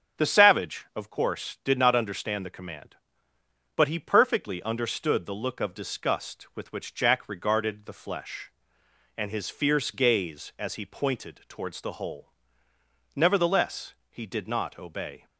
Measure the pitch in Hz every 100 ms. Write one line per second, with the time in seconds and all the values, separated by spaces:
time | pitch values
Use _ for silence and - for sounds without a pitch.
0 | _ _ 151 - 202 131 87 - - -
1 | 101 - 117 85 - - - 131 127 120
2 | 107 95 117 104 90 - 90 76 - -
3 | _ _ _ _ _ _ _ - 143 165
4 | - 208 240 220 - 92 107 117 117 -
5 | 156 117 87 101 123 - 104 98 98 -
6 | 139 98 - - - - - 101 - -
7 | 120 127 - 92 107 110 107 107 107 95
8 | - 82 - - - _ _ _ _ _
9 | _ - 104 107 - - 143 147 - -
10 | 123 110 87 73 - - 101 - 101 -
11 | 139 127 - - _ - 92 - 110 90
12 | 92 73 _ _ _ _ _ _ _ _
13 | _ - 170 185 170 185 120 - - _
14 | _ - 107 113 95 117 85 - 87 90
15 | 82 69 _